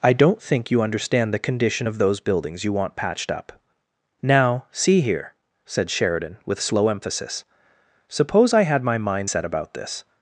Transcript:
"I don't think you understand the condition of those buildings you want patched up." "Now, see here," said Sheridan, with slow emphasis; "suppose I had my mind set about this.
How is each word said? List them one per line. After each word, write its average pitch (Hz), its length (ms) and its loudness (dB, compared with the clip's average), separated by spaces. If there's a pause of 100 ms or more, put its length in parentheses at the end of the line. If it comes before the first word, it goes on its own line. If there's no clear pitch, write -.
"I 127 100 4
don't 151 280 4
think 123 300 -2
you 120 100 2
understand 110 520 0
the 104 60 -2
condition 117 480 -2
of 110 140 -4
those 101 220 2
buildings 90 420 -2
you 104 100 -2
want 101 220 -4
patched - 360 -6
up." - 220 -8 (680)
"Now, 127 480 2
see 190 300 2
here," 92 340 -4 (300)
said - 260 -4
Sheridan, 85 540 -2
with 101 160 -4
slow 107 280 2
emphasis; - 560 -6 (600)
"suppose 220 460 2
I 220 100 6
had 147 200 0
my 117 140 0
mind 98 340 -2
set 87 200 -2
about 80 280 -4
this. - 300 -12 (180)